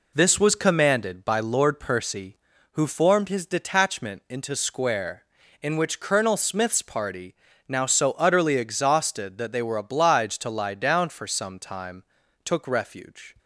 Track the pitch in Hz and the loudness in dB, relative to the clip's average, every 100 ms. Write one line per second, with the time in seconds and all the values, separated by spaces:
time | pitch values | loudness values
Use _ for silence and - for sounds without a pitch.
0 | _ 143 180 - 208 208 202 165 147 127 | _ 2 4 6 4 4 2 4 4 4
1 | 98 90 104 110 113 123 147 143 - 120 | -2 -6 -2 -2 0 2 2 0 -2 -2
2 | - 104 95 _ _ _ _ - 151 - | -2 -8 -12 _ _ _ _ -4 -4 2
3 | 170 208 190 196 165 170 - 190 190 - | 4 4 0 -6 -4 -6 0 0 2 -2
4 | 110 98 _ 131 - 139 - - 127 104 | -10 -12 _ -10 -8 -6 -6 -2 -2 0
5 | 87 90 _ _ _ _ 147 156 160 - | -4 -10 _ _ _ _ -6 -2 -2 -4
6 | - 202 226 202 - 196 226 - - - | 0 2 2 0 -2 0 0 -2 -4 -6
7 | 104 92 92 _ _ _ - 131 131 - | -6 -8 -16 _ _ _ -6 -4 0 2
8 | 139 - 175 180 160 135 113 107 139 156 | 2 2 4 4 4 2 0 0 2 2
9 | - - 98 95 117 123 117 110 101 139 | 0 -6 -10 -8 -6 -4 -2 -4 -4 2
10 | 165 139 107 - 123 110 101 101 127 170 | 4 4 0 -6 -6 -4 -4 -2 0 0
11 | 170 - 104 - 98 92 - 95 92 90 | 0 -6 -6 -6 -6 -12 -12 -10 -10 -14
12 | _ _ _ _ - 170 - 120 104 92 | _ _ _ _ -4 -4 -2 -4 -4 -14
13 | - - - _ | -18 -20 -20 _